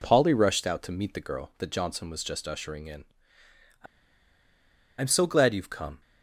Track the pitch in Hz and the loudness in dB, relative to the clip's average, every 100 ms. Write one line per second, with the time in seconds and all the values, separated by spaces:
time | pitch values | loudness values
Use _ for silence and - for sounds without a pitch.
0 | - 120 160 127 101 - 90 82 - 90 | 6 6 6 4 4 2 -2 -4 -6 -6
1 | 101 - - 67 69 _ 87 - 87 - | -6 -6 -8 -8 -10 _ -6 -4 -4 -6
2 | 85 80 - 73 - 76 - 76 78 76 | -10 -10 -8 -8 -8 -10 -10 -12 -12 -14
3 | - _ _ _ - _ _ _ - _ | -18 _ _ _ -20 _ _ _ -20 _
4 | _ _ _ _ _ _ _ _ _ - | _ _ _ _ _ _ _ _ _ -6
5 | 135 - 175 156 127 101 - - 78 76 | 0 2 4 6 6 4 -6 -10 -10 -10
6 | _ _ | _ _